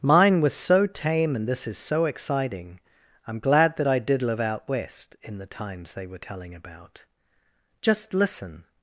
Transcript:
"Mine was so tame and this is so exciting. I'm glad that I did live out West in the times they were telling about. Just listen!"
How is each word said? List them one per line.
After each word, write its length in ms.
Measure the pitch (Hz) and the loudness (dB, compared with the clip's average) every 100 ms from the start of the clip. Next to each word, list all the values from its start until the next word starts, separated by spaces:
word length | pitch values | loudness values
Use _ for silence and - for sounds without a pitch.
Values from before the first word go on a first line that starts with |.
"Mine 400 | 139 160 196 185 | 6 6 8 6
was 120 | 147 | 2
so 340 | - - 185 202 | 0 4 4 4
tame 480 | - 156 160 160 | -2 -2 0 0
and 120 | 123 110 | 0 -2
this 200 | 127 - | -4 -4
is 100 | 104 | -6
so 280 | - 151 | -2 0
exciting. 760 | 165 - - 139 135 95 87 90 _ _ _ _ - | 0 -2 -2 -2 -2 -6 -12 -18 _ _ _ _ -10
I'm 120 | 110 | -4
glad 380 | 135 147 160 156 | 4 6 6 4
that 100 | |
I 140 | 139 131 | 2 2
did 240 | 117 135 | 2 2
live 160 | 120 113 | 2 0
out 300 | 110 110 - | -2 -4 -4
West 480 | 131 85 - - - | -4 -4 -12 -16 -16
in 160 | - 101 | -12 -12
the 80 | 95 | -12
times 460 | - 104 92 87 | -10 -8 -8 -10
they 140 | - 95 | -10 -10
were 120 | 92 | -12
telling 360 | - 95 90 | -12 -10 -10
about. 500 | 87 85 85 85 - _ _ _ _ _ _ _ _ | -14 -16 -18 -20 -20 _ _ _ _ _ _ _ _
Just 320 | - 214 - | 0 0 0
listen!" 500 | 185 202 - 90 78 - _ | 0 0 -2 -10 -12 -20 _